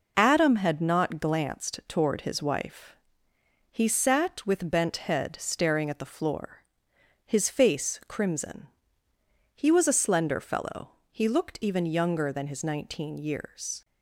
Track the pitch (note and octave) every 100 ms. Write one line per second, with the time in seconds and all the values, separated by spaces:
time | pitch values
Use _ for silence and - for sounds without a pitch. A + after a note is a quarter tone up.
0 | _ - A3+ D#4 D#4 A3 F#3+ D#3 E3 F3
1 | F3+ D#3 D#3 D#3+ D3 - - - - -
2 | D3+ - - - D3 C3 - - - _
3 | _ _ _ _ _ _ _ - A3+ -
4 | C4 C4+ F4+ - - G3 E3+ E3+ E3+ -
5 | - D3+ - - - - E3+ D#3 D3+ D3
6 | C3+ - D#3 C#3 - - _ _ _ _
7 | _ _ _ G#3+ - - B3 C#3+ - -
8 | - - G3+ D#3 - - - _ _ _
9 | _ _ _ _ _ _ C#4+ F4 E4 C4
10 | - F3 D#3+ C3+ - - - - - _
11 | _ - A3 C4+ - - G#3+ F#3 E3+ E3
12 | F3 E3 C#3+ C#3 C#3+ C3+ D#3+ D3 - -
13 | D3+ D3 D3+ C#3+ - - - - _ _